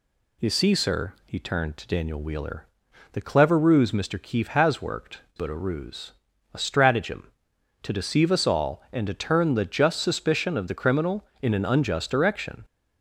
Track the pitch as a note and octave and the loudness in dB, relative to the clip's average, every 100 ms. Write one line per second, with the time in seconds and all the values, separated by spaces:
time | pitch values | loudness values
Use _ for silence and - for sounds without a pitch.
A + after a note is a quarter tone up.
0 | _ _ _ _ A2+ - G3 G3 - D#2+ | _ _ _ _ -2 2 2 2 0 -2
1 | F2+ - _ F2+ - F2 D#2+ D2+ - F2 | -4 -10 _ -8 -4 -4 -4 -6 -4 -4
2 | D#2+ D2+ D2+ D2+ D2 - _ _ _ _ | -2 -6 -6 -6 -6 -10 _ _ _ _
3 | - G#2+ - C#3 D3+ E3+ D#3+ D#3 A#2 G#2 | -10 -10 0 4 6 6 6 6 4 0
4 | F#2 G2 - A#2+ G#2+ C#3+ D#3+ B2 D2+ A1 | -4 -8 -4 -4 -2 2 2 0 -6 -8
5 | _ - _ - D#2 D#2 F#2 D#2 B1 - | _ -20 _ -8 -8 -4 -6 -6 -8 -14
6 | - _ _ _ _ - - C#3 C3 A#2 | -18 _ _ _ _ -8 -4 4 4 4
7 | D#2+ G#1+ - _ _ _ _ _ - G2+ | -4 -12 -14 _ _ _ _ _ -6 -6
8 | - D3 E3 F#3 B2+ E2 C#2 - _ B2+ | 0 2 4 2 2 0 -2 -6 _ -6
9 | G#2 G2 - D#3+ E3 A2+ F#2+ - D3 - | -4 -6 0 2 2 2 0 2 2 2
10 | - - - D3+ - C#3+ F#2 - C3 C#3 | -4 -2 0 0 0 -4 -4 -2 0 2
11 | E3+ G3+ _ _ B2 G2+ G2 C3+ A#2+ E2 | 0 -4 _ _ 0 0 2 2 2 -2
12 | - B2+ F3 - - - - _ _ _ | -2 0 0 -2 -12 -14 -20 _ _ _